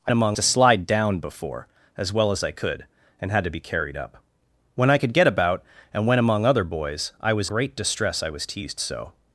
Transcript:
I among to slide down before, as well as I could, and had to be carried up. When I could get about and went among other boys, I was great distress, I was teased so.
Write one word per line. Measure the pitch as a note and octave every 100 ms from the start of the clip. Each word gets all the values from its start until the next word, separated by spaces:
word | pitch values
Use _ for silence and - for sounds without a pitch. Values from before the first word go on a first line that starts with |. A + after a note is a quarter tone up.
| -
I |
among | A#2 A2
to | G#2
slide | - B2+ B2 G#2+ F2
down | G#2+ G#2+ F#2
before, | D2+ - D#2 B1 - _ _ -
as | F#2+
well | G#2+ G#2+
as | G2
I | D#2+
could, | - F2 C#2 - _ _ _
and | G2
had | G#2
to | F2+
be | D#2
carried | - E2+ D2 C#2
up. | C2 - _ _ _ _ _
When | - B2+
I | C#3+
could | B2+
get | C3+ E3+
about | F#2+ F2 F#2 _ - _
and | - A2
went | B2
among | A#2 G#2
other | A2+ B2+
boys, | E2 E2 D2 D2+ - _
I | A2
was | G#2+
great | G2 G#2+ C#3+ -
distress, | G#2 - G#2 -
I | D#2+
was | D2 -
teased | G2+ C#2+ -
so. | - A#1+ A#1 _ _